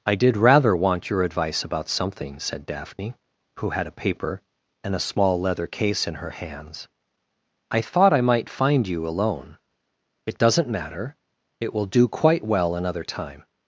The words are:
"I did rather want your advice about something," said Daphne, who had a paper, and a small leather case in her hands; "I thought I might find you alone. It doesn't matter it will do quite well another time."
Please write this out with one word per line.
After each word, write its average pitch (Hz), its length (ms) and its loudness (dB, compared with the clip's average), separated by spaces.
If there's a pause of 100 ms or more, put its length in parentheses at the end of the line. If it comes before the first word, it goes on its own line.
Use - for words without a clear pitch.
"I 104 100 2
did 120 200 4
rather 120 400 6
want 90 340 0
your 98 140 0
advice 82 400 -2
about 80 240 -4
something," 73 520 -6
said 73 260 -8
Daphne, 78 480 -8 (440)
who 104 120 -4
had 90 160 -4
a 78 60 -10
paper, 90 500 -4 (420)
and 98 120 -2
a 87 40 -4
small 95 400 2
leather 90 280 -2
case - 400 -2
in 80 80 -8
her 80 160 -10
hands; 76 560 -12 (840)
"I 113 120 2
thought 180 320 4
I 131 80 4
might 120 280 2
find 135 380 2
you 82 200 -2
alone. 82 500 -2 (680)
It 107 120 -6
doesn't 117 300 4
matter 98 480 -6 (440)
it 113 140 -4
will 104 120 -2
do 120 220 4
quite 160 360 0
well 90 320 0
another 87 280 -4
time." 76 400 -10 (240)